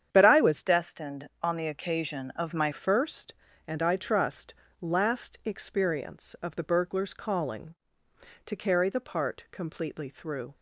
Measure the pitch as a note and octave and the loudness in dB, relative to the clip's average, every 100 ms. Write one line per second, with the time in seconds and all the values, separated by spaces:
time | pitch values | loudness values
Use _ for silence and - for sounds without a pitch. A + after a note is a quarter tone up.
0 | _ G3 G3+ D4 A3 D3+ - F3 E3 - | _ 8 10 8 6 2 2 2 2 -6
1 | D3 C#3+ - _ E3+ E3 D#3+ D3 F3 E3 | -8 -8 -10 _ -4 -2 -4 -6 -4 -2
2 | D#3 C#3+ C3 - E3 D#3+ D3+ - - G#3 | -2 -6 -8 -6 -4 0 -2 0 0 2
3 | D#4 - - - _ _ - D#3 E3 F#3 | 0 -6 -16 -20 _ _ -8 -2 0 0
4 | - G#3 C3+ - - - _ _ E3+ F3 | 0 2 0 -4 -20 -20 _ _ -2 0
5 | G#3+ B3 - - A3 F#3+ - G3+ F#3 D3+ | 2 -2 -8 -10 -10 -8 -6 -2 0 0
6 | - - - - E3+ - D#3+ F3 F3 F#3+ | -6 -14 -18 -10 -8 -8 0 0 2 -2
7 | G3 - - F#3+ C#3+ A2 D#3+ - _ _ | -4 -6 -4 -2 -2 -6 -10 -18 _ _
8 | _ _ - - - G3 G#3 F3+ F#3 B3+ | _ _ -20 -20 -10 -4 0 2 2 0
9 | - E3+ C#3 - - - E3 - D#3+ - | -4 -2 -2 -4 -16 -8 -8 -4 -6 -6
10 | C#3 - D#3+ C#3 B2+ - | -10 -10 -8 -6 -8 -10